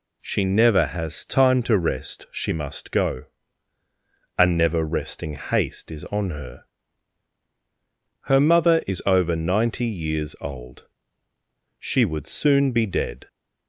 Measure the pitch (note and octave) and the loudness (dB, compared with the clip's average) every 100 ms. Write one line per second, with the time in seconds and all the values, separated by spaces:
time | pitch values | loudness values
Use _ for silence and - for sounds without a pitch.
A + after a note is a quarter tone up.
0 | _ _ - - F#2+ G2 A#2 G2 D2 F2 | _ _ -6 -2 2 4 4 4 0 -4
1 | D#2+ - - - C3 B2+ A#2 G#2 E2 C2 | -4 -6 -2 2 4 2 2 2 2 -2
2 | - - - - - E2 C#2+ - - G#2 | -6 -10 -10 -6 -4 -2 -4 -8 -4 0
3 | F2+ C2 C2 _ _ _ _ _ _ _ | 0 -2 -12 _ _ _ _ _ _ _
4 | _ _ _ - F2+ E2+ E2 E2 D#2 D#2 | _ _ _ 0 2 4 2 2 0 -2
5 | C#2+ - D#2+ C#2+ - A2+ C#2+ - - D#2 | -4 -6 -6 -6 -2 0 0 -4 -10 -10
6 | - G#2 G2 D2 C2 B1+ _ _ _ _ | -4 -2 -2 -4 -8 -12 _ _ _ _
7 | _ _ _ _ _ _ _ _ _ _ | _ _ _ _ _ _ _ _ _ _
8 | _ _ - C3+ D3+ E3+ E3 E3 - F#2 | _ _ 0 4 6 4 4 2 0 -2
9 | - F#2+ E2+ E2 E2 G2 A#2 - A#2+ G2 | 2 2 2 0 0 2 0 -2 -4 -2
10 | D#2 D2+ D2+ - D2 C2 B1+ C#2+ _ _ | -2 -2 -2 -6 -8 -8 -10 -16 _ _
11 | _ _ _ _ _ _ _ _ - C3+ | _ _ _ _ _ _ _ _ -2 0
12 | G#2 D#2 - - D3 C#3 C#3 A#2 A2 E2 | 2 0 -2 0 2 4 2 0 0 -2
13 | C2 B1 - _ _ _ | -4 -8 -18 _ _ _